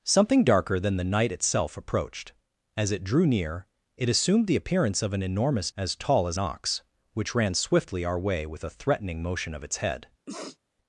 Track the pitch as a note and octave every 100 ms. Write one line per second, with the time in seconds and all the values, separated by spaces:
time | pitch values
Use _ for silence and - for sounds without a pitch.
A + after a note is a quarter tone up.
0 | - F#3+ G#3 C4+ A3 G2 - F#2 G2+ F#2+
1 | F2+ G#2 A#2 F2 - - D#2 - - G#2+
2 | D2+ - - _ _ _ _ - G#2 G2+
3 | F#2 C3+ F3 A2+ D#2+ E2+ - _ _ -
4 | B2 A2+ - G#3+ G3+ A#2+ - F#3 B2 F#2+
5 | G#2+ G2 F#2+ F#2+ C3 B2+ F2 - F2+ -
6 | - B2+ F2 F2 F#2 - - - _ _
7 | _ - G#2 A#2+ G#2 F#2 - E3+ - F2+
8 | E2+ F2+ G2 F2 D#2 D#2 D#2+ - - C#3
9 | F#2+ E2 E2+ F2+ - D2+ C#2+ - G2+ B1+
10 | - _ - - D4 - _ _